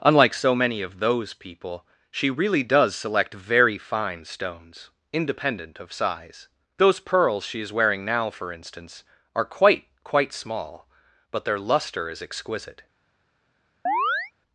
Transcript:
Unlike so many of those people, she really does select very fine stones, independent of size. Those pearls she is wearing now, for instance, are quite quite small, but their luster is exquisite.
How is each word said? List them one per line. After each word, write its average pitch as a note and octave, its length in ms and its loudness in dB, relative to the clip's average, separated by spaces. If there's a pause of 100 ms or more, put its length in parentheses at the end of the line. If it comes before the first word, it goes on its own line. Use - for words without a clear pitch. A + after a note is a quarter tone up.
Unlike C#3+ 300 8
so B2+ 220 2
many A#2+ 260 0
of F#2+ 180 -8
those A2+ 360 0
people, F2 500 -12 (240)
she - 220 -2
really D#3+ 320 0
does B2 320 4
select G#2 400 -2
very A2 420 2
fine F#2+ 480 -6
stones, E2+ 640 -10 (240)
independent C3 680 -4
of F2+ 140 -14
size. E2 540 -6 (300)
Those F#3+ 220 4
pearls C#3 460 0
she A2+ 160 -8
is G#2 120 -10
wearing G#2 300 2
now, A2+ 280 -2
for F2+ 200 -10
instance, E2+ 520 -16 (320)
are A2+ 100 0
quite - 400 4 (180)
quite C#3+ 300 0
small, E2+ 540 -10 (420)
but G#2+ 160 -4
their G#2+ 140 0
luster G2+ 500 -2
is E2 140 -12
exquisite. - 580 -10 (1700)